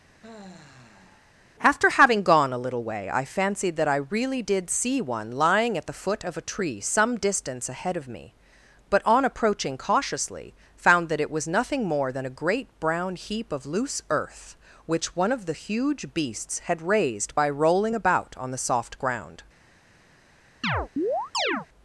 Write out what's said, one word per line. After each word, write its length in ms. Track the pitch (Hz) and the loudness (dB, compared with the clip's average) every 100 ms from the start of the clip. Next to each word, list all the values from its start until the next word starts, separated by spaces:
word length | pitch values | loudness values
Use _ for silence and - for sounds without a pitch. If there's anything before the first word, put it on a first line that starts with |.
| _ _ 220 220 190 165 147 131 117 104 - - _ _ _ - | _ _ -20 -18 -18 -20 -20 -20 -20 -20 -20 -20 _ _ _ 2
After 300 | 262 285 392 | 2 4 2
having 320 | - 269 220 | 8 6 8
gone 320 | 185 160 135 | 8 6 6
a 40 | 123 | 0
little 260 | 127 123 | -2 -2
way 260 | 110 107 92 | -4 -4 -2
I 140 | 110 | -2
fancied 520 | 135 - 196 202 190 160 | -2 0 0 0 -2 0
that 100 | 151 | 2
I 80 | 139 | 2
really 480 | 139 214 262 262 | 0 -2 -2 -2
did 260 | 202 196 180 | 0 -2 0
see 320 | - 240 269 | -2 0 -2
one 300 | 143 113 107 | -2 -4 -4
lying 440 | 127 160 202 240 180 | 2 4 4 2 -2
at 120 | - | -6
the 100 | - | -6
foot 260 | 185 214 | -4 -4
of 140 | 175 165 | -4 -8
a 40 | |
tree 380 | - - 175 104 | -8 -4 -4 -4
some 380 | - - 220 240 | -2 2 2 2
distance 500 | 202 196 - 127 - | -2 -2 -6 -10 -10
ahead 280 | 127 180 180 | -6 -4 -4
of 120 | 131 | -8
me, 280 | 98 69 _ _ _ - - _ | -14 -16 _ _ _ -20 -20 _
but 140 | 196 | 2
on 200 | - 240 | 4 4
approaching 520 | 269 - 220 208 151 131 | 4 2 0 0 -4 -6
cautiously 760 | - 233 - 143 - 87 - - - - | 2 2 2 -6 -6 -8 -14 -20 -20 2
found 320 | 190 175 165 | 6 6 4
that 120 | 151 | 0
it 120 | 151 | 0
was 160 | 156 160 | -2 0
nothing 380 | 185 247 285 196 | 0 0 -2 0
more 260 | 147 131 | 0 0
than 140 | 131 131 | -2 -6
a 160 | 127 | -4
great 360 | 156 240 - _ | -2 -2 -4 _
brown 380 | 160 165 185 180 | -2 0 -4 -6
heap 360 | - 214 226 | -6 -8 -4
of 140 | 143 135 | -8 -4
loose 380 | 180 269 - - | -4 -4 -6 -2
earth 440 | 147 95 - - - - - - | -2 -2 -14 -20 -20 -20 -20 -4
which 300 | 165 - - | -4 -2 -2
one 160 | 190 | 0
of 140 | 262 175 | 0 -4
the 80 | |
huge 640 | 151 - 214 277 285 147 | -8 -4 -2 -2 -4 -6
beasts 440 | 170 139 104 - - - | -4 -4 -6 -10 -10 -4
had 140 | 170 | -4
raised 520 | 165 214 151 104 - - | 2 2 2 -2 -4 0
by 120 | 147 | 0
rolling 480 | 143 160 185 220 | 2 4 4 2
about 400 | 226 185 156 - - | 0 2 2 -2 -10
on 140 | 127 | -8
the 140 | 131 - | -6 0
soft 320 | 123 117 - | 0 -2 -4
ground. 460 | 131 120 80 82 - _ _ _ _ _ _ _ _ _ _ _ - - - 277 392 640 1077 932 571 302 - _ | -4 -4 -8 -18 -20 _ _ _ _ _ _ _ _ _ _ _ -4 -4 -4 -4 -2 -2 -4 -4 -4 -4 -8 _